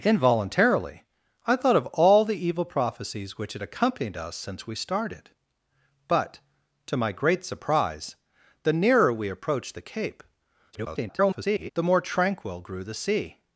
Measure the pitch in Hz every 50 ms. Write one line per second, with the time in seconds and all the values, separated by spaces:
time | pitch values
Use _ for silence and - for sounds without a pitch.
0 | - 202 226 175 127 127 120 113 101 92 - - 208 247 220 131 87 71 78 -
1 | _ _ _ _ _ _ _ _ _ - 254 254 - 262 220 156 127 - - -
2 | 165 185 202 214 220 214 214 170 180 170 165 170 170 175 - 147 123 113 - -
3 | 107 - - 107 98 95 - - 107 - - 101 101 - - - 233 254 247 -
4 | 127 104 85 87 80 85 - - - - 95 - - - 110 - - - 180 208
5 | 226 - 87 78 _ - _ _ _ _ _ _ _ _ _ _ _ _ _ _
6 | _ - 170 151 107 - - - _ _ _ _ _ _ _ _ _ - - 127
7 | 113 107 95 - 139 156 185 180 - - 117 - - - 151 156 113 82 78 78
8 | - - - _ _ _ _ _ _ _ _ _ _ 156 151 165 185 233 262 254
9 | 190 131 117 110 107 98 92 - - - 147 123 - - - 90 - - - 220
10 | 208 135 - - - _ _ _ _ _ _ _ _ _ - - - - 80 -
11 | 120 98 - - 196 196 185 - 190 196 214 196 - - _ - 165 175 180 180
12 | 175 - - 185 180 196 202 - - 104 87 90 90 - 95 92 95 104 110 -
13 | - - 214 190 85 82 - _ _ _ _